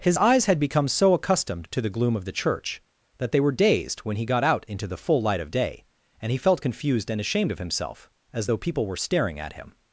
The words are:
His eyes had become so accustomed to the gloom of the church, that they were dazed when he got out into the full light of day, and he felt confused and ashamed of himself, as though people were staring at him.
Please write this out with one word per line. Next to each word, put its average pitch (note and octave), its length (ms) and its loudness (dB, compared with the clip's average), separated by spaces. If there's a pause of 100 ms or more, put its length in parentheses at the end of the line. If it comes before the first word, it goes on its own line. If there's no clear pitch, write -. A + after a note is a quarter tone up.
His F3+ 160 2
eyes A#3+ 300 4
had E3+ 160 2
become C#3+ 260 2
so F#3+ 260 4
accustomed F#2+ 600 0
to B2+ 80 -2
the G#2+ 100 -2
gloom A#2 240 2
of F#2+ 100 -4
the F#2+ 60 -6
church, - 500 -4 (360)
that B2 160 -4
they C#3+ 80 4
were C#3+ 100 4
dazed C3+ 500 2
when G#2+ 140 -4
he A2+ 100 -2
got B2 200 0
out C#3+ 240 0
into G#2 180 -6
the F2+ 100 -6
full C#3+ 240 0
light G#2 200 0
of D#2 100 -8
day, G#2 340 -4 (380)
and A2 80 -4
he C3 80 0
felt F#3+ 240 2
confused C3+ 480 -2
and A2 100 -4
ashamed E3 320 -2
of F2+ 60 -4
himself, D#2+ 540 -8 (200)
as A2 180 -4
though A2+ 120 0
people C3 300 -2
were F#2 80 -4
staring G2+ 420 -2
at D#2 140 -8
him. - 240 -16 (160)